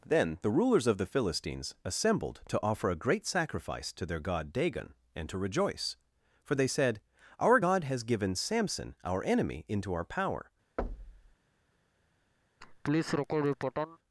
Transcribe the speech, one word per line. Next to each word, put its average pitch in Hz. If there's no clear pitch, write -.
Then 87
the 110
rulers 170
of 107
the 98
Philistines 80
assembled 92
to -
offer 107
a 90
great 143
sacrifice 95
to -
their 82
god 80
Dagon 127
and 82
to -
rejoice, 110
for -
they 135
said, 123
"Our 233
god 185
has 131
given 101
Samson, -
our 92
enemy, 90
into 101
our 85
power." 180